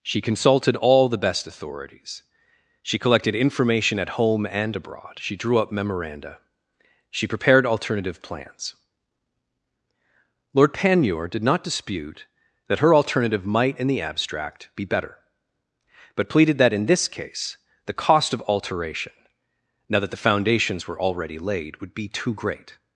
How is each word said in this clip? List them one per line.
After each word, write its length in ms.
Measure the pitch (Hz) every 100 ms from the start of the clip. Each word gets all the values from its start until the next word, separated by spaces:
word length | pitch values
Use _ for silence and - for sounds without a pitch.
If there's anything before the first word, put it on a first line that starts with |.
She 180 | - 104
consulted 540 | 120 110 139 135 127
all 340 | 120 120 131 131
the 80 | 113
best 280 | 95 90
authorities, 760 | - - 78 71 69 - - - _ _ _ _ _ _
she 140 | - 110
collected 380 | 123 117 113
information 640 | 107 135 - 123 113 - 104
at 180 | 90 -
home 300 | 113 110 104
and 280 | 101 107
abroad, 440 | 98 - 71 - -
she 160 | -
drew 240 | 95 113 120
up 120 | 104
memoranda, 680 | 104 101 92 80 73 73 76 _ _ _ _ _ _ _
she 160 | - -
prepared 400 | 110 - 131 123
alternative 560 | 113 - 107 92 87
plans. 500 | - 80 65 _ - - _ _ _ _ _ _ _ _ _ _ _ _ _ _ _ _ _
Lord 180 | 135 143
Panmure 540 | - 196 185 120 80 85
did 160 | 107
not 200 | 113 170
dispute 600 | 175 - - 90 76 - - _ _ _ _
that 120 | 101
her 160 | 156
alternative 500 | 156 139 135 117 107
might, 340 | 95 110 131 135
in 60 |
the 160 | 131 127
abstract, 680 | 80 76 - 76 76 - -
be 100 | -
better, 320 | 98 101 - - _ _ _ _ _ _ _ _ -
but 140 | - 101
pleaded 280 | 156 156 139
that 160 | 123
in 140 | 104 107
this 200 | 175 -
case 500 | - 78 - - - _ _
the 80 | -
cost 400 | - - 156 -
of 80 | 120 -
alteration, 680 | 101 - 90 82 78 - _ _ _ _ _ _ _ _
now 120 | 104
that 120 | 98
the 60 | -
foundations 680 | 113 101 101 113 - 90 -
were 120 | 82
already 380 | 92 87 80 78
laid, 420 | 90 95 76 -
would 140 | 95
be 140 | - 104
too 260 | - 127
great. 440 | 107 104 80 - - _